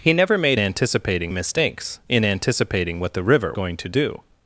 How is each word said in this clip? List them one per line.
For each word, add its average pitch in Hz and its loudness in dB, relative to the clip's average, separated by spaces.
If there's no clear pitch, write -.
He 160 4
never 185 4
made 143 2
anticipating 95 0
mistakes - -4
in 117 4
anticipating 95 0
what 87 -4
the 92 -4
river 101 2
going 90 -6
to 90 -10
do. 127 -2